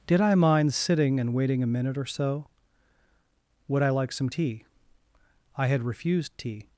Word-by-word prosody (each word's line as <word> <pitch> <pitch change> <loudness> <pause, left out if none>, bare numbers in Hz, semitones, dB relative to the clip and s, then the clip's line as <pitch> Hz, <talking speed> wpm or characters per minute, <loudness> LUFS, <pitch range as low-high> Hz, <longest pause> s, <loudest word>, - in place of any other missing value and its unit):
Did 175 +3 +4
I 210 -1 +5
mind 155 -4 +5
sitting 145 -2 +2
and 120 -1 -2
waiting 130 0 0
a - - -1
minute 125 +3 -2
or 140 - -4
so? 140 +2 -4 1.2
Would 140 0 +1
I 140 - +3
like 135 -2 -1
some 130 -2 -3
tea? 125 -6 -4 0.9
I 135 - 0
had 135 -2 +1
refused 165 +7 -3
tea. 110 -4 -10
135 Hz, 170 wpm, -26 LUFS, 125-150 Hz, 1.2 s, I